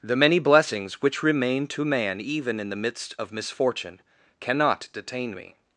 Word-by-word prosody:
The 120 +4 -1
many 150 +6 +7
blessings 145 - +4
which 140 +4 0
remain 140 -3 +1
to 145 +1 -4
man 115 -10 0
even 125 -2 -3
in 100 -1 -7
the 100 +1 -6
midst 115 +1 -5
of - - -8
misfortune - - -3 0.4
cannot - - +1
detain 125 -5 -7
me. 90 - -16
125 Hz, 165 wpm, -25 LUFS, 105-145 Hz, 0.4 s, many